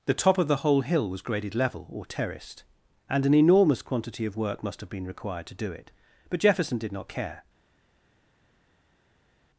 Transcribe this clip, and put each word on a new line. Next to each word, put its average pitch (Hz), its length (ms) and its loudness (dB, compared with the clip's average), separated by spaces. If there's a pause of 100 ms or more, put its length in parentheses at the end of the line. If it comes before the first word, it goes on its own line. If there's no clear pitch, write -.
The 139 80 2
top 190 240 4
of 160 80 2
the 143 100 2
whole 143 240 4
hill 127 280 -2
was 92 120 -6
graded 104 320 -4
level, 113 380 -2
or 104 160 -10
terraced, - 560 -8 (440)
and 135 160 0
an 139 120 4
enormous 160 480 6
quantity 113 420 -4
of 104 120 -6
work 107 280 -4
must 101 160 -6
have 92 80 -10
been 92 180 -8
required 90 420 -8
to 95 60 -16
do 98 180 -6
it, - 180 -14 (400)
but 175 100 -4
Jefferson 180 380 2
did 107 140 -6
not 95 160 -8
care. 90 360 -8 (2250)